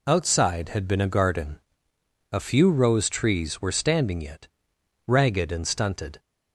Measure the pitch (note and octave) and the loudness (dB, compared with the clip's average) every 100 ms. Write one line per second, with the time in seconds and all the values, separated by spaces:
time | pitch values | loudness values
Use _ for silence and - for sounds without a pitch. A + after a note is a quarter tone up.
0 | - E3+ - - G2 E2+ E2 A2 F#2+ G2 | 2 0 2 2 2 0 -4 -4 -2 0
1 | G2 G2+ F#2 E2+ D2+ D2 _ _ _ _ | 2 2 2 0 -6 -12 _ _ _ _
2 | _ _ _ G2+ - A#2+ F#3+ C#3+ B2 A2+ | _ _ _ -8 0 4 4 4 4 2
3 | - - A#2 F#2 D#2+ - F#2 - - E3 | 0 -2 0 0 -4 -6 -4 -2 0 0
4 | A#2 F2 D2+ D#2 - _ _ _ _ _ | 0 -4 -8 -14 -20 _ _ _ _ _
5 | - B2+ C3+ G2 E2 E2+ E2+ - G#2 F#2 | 0 2 2 0 -2 -4 -4 -4 -4 -4
6 | D2+ - _ _ _ | -10 -14 _ _ _